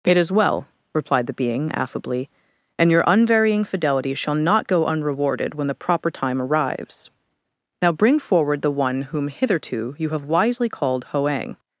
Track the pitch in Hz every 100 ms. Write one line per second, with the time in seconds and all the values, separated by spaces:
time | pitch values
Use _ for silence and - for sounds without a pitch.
0 | - 175 170 196 175 98 - _ _ 156
1 | - 131 123 123 120 117 156 - 127 110
2 | 123 127 135 _ _ _ _ - 170 165
3 | - 202 226 226 220 208 208 185 156 135
4 | 131 135 - 151 156 214 - 175 151 156
5 | 147 139 143 131 - 147 143 139 - 170
6 | 165 - 131 131 127 151 135 - - -
7 | - _ _ _ _ _ _ _ 175 156
8 | 220 302 - 175 147 147 147 139 131 131
9 | 131 151 143 139 247 170 - 117 117 147
10 | 156 151 143 165 233 240 240 - 135 131
11 | - 143 143 139 - - _ _